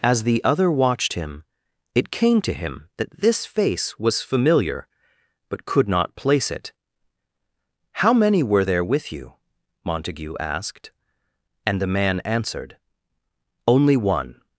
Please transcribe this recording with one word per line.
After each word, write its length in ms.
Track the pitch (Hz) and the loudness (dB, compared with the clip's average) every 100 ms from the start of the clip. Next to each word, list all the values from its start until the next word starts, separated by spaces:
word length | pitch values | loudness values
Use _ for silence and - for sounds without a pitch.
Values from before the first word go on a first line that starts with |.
As 200 | 120 120 | 2 0
the 200 | 113 117 | 0 0
other 280 | - 151 185 | 0 0 0
watched 420 | 143 127 123 - | 2 0 0 -4
him, 300 | - 76 73 - _ _ _ _ | -4 -8 -10 -18 _ _ _ _
it 160 | 123 - | -2 -2
came 320 | - 233 233 | 0 2 2
to 120 | - | 0
him 360 | 78 82 69 76 - | -6 -8 -8 -18 -8
that 240 | - - | -8 0
this 240 | 214 226 | 0 0
face 540 | - - 180 90 - - | -4 -2 0 0 -6 -2
was 240 | 113 - | -2 -2
familiar; 640 | - 131 135 165 82 67 - _ _ _ _ _ _ | -2 0 4 4 2 -6 -12 _ _ _ _ _ _
but 200 | - - | -10 0
could 200 | 143 101 | 0 2
not 280 | 90 - | 0 0
place 340 | - 131 147 - | -2 0 0 -2
it. 240 | - - _ _ _ _ _ _ _ _ _ _ _ _ - | -8 -12 _ _ _ _ _ _ _ _ _ _ _ _ -2
"How 100 | 208 | 2
many 300 | 247 214 202 | 4 4 2
were 240 | 120 101 | 4 2
there 200 | 95 87 | 4 0
with 280 | 90 143 - | 0 -2 -4
you?" 220 | 73 64 _ _ _ _ _ | -12 -14 _ _ _ _ _
Montague 520 | 82 82 82 78 76 78 | -6 -4 -6 -10 -10 -8
asked; 520 | 78 76 98 - - _ _ _ _ _ _ _ - | -6 -6 -8 -14 -20 _ _ _ _ _ _ _ -4
and 160 | 98 | -2
the 120 | 95 | 0
man 280 | 98 98 92 | 0 0 0
answered, 560 | - 113 107 71 64 - _ _ _ _ _ _ _ _ - | -2 -4 -4 -10 -12 -18 _ _ _ _ _ _ _ _ 2
"Only 300 | 127 143 135 | 4 4 4
one." 440 | 101 80 64 60 _ | 2 0 -4 -14 _